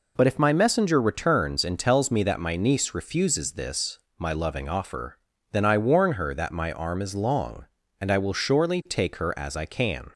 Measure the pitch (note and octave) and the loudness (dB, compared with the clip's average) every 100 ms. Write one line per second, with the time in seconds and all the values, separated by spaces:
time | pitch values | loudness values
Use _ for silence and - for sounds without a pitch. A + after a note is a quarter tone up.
0 | _ - B2+ - D3 D#3 A#3 - G3+ D#3 | _ 2 2 4 4 4 4 2 4 4
1 | A2 - E3+ C#3+ D2 C#2 E2+ F2+ - C3 | 2 0 2 2 2 -2 -2 0 2 4
2 | C3+ A2+ G2 - E2+ E2+ A2 C#3 - F2 | 4 2 0 -2 -4 0 2 2 0 -6
3 | - D#3+ F#3 A2+ C#2 - B1+ C2+ - - | -6 -2 0 0 -4 -6 -6 -6 -8 -10
4 | _ _ E2 D#2 E2 D2 C#2 F#2 - C2 | _ _ -4 -2 -2 -4 -4 -4 -4 -8
5 | B1 - _ _ _ G#2 G#2 G#2+ A2 E3 | -10 -14 _ _ _ 0 2 4 4 4
6 | F#3+ A2+ D2+ C#2 E2 E2 E2 - E2 F2+ | 4 0 -4 -4 -4 -4 -4 -4 -4 -4
7 | G2 G2 A2 C#3 B1+ G#1+ - _ _ _ | -4 -4 -2 -2 -4 -10 -18 _ _ _
8 | G2 G2 G2 F#2 - C#3 E3+ F3+ - - | 0 0 0 -4 2 2 2 -2 -2 -2
9 | F2+ - E2 - C#2+ D#2 D#2 - A#2 C#2 | -2 -2 -4 -4 -6 -6 -8 -2 -2 -2
10 | - | -10